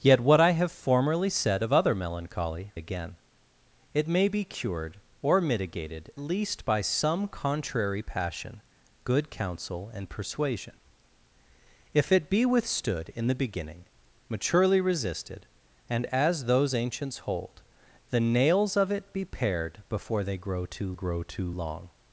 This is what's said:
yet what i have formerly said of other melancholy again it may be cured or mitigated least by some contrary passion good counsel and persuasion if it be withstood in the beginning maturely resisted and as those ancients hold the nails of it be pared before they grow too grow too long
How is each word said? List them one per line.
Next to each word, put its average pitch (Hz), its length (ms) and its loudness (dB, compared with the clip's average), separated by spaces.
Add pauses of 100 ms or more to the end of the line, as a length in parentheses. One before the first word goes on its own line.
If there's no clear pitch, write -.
yet 131 180 8
what 135 220 6
i 175 120 6
have 170 180 0
formerly 131 580 2
said 98 320 0
of 113 100 0
other 160 220 4
melancholy 87 800 -4
again 85 380 -6 (840)
it 151 120 0
may 180 220 2
be 202 160 -2
cured 80 540 -6 (240)
or 165 180 4
mitigated 85 800 -2
least 147 460 -6
by 107 160 2
some 170 460 -2
contrary 117 760 -2
passion - 580 -6 (460)
good 135 260 0
counsel 92 640 -6
and 98 160 -8
persuasion - 640 -4 (1200)
if 147 180 2
it 175 180 4
be 220 140 4
withstood 170 720 0
in 117 120 -2
the 127 80 2
beginning 90 500 -6 (420)
maturely 185 540 2
resisted 120 640 -4 (440)
and 120 180 0
as 147 360 0
those 127 300 2
ancients 123 460 -4
hold - 420 -6 (500)
the 120 80 4
nails 143 560 4
of 196 160 2
it 196 220 -6
be 196 100 -2
pared 87 540 -2 (100)
before 104 380 -2
they 98 100 -2
grow 90 300 -2
too 95 260 -4
grow 87 320 -2
too 90 280 -4
long 85 380 -6 (240)